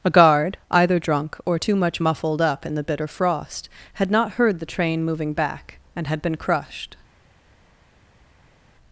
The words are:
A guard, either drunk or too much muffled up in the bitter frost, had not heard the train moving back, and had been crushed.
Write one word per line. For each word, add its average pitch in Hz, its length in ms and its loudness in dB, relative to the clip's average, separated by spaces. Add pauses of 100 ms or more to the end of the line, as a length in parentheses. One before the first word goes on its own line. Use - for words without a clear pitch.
A 196 60 2
guard, 160 480 6 (140)
either 175 260 4
drunk 151 480 -2
or 175 140 0
too 202 180 -2
much 180 260 0
muffled 160 400 0
up 156 280 0
in 156 80 -4
the 151 80 -2
bitter 151 240 -4
frost, - 640 -4 (240)
had 190 160 -2
not 226 240 2
heard 214 240 2
the 160 80 -10
train 160 400 -2
moving 156 260 -2
back, 143 460 -4 (180)
and 160 120 -6
had 151 140 -4
been 160 140 -2
crushed. - 640 -6 (1900)